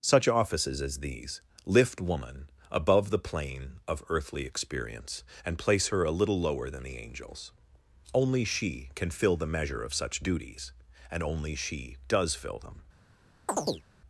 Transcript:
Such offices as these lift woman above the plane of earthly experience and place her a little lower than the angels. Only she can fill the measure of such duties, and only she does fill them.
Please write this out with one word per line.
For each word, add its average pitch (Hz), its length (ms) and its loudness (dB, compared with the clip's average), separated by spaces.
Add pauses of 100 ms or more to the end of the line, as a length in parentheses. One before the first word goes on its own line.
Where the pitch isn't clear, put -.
Such 131 240 6
offices 87 540 2
as 69 160 -4
these 67 440 -8 (220)
lift 123 380 6
woman 69 480 -4 (220)
above 98 400 6
the 104 80 4
plane 65 680 -6
of 80 220 -4
earthly 71 380 -2
experience - 760 -6 (220)
and 85 140 -2
place 101 300 4
her 95 140 2
a 78 80 4
little 98 280 4
lower 69 320 0
than 65 140 -10
the 64 140 -10
angels. 57 540 -14 (640)
Only 131 320 4
she 67 500 -4
can 87 140 -2
fill 90 260 2
the 78 100 -2
measure 73 380 -4
of - 100 -8
such - 280 -4
duties, - 500 -4 (400)
and 82 100 -4
only 78 320 -2
she 64 440 -8 (100)
does 92 260 2
fill - 260 -8
them. - 240 -16 (1300)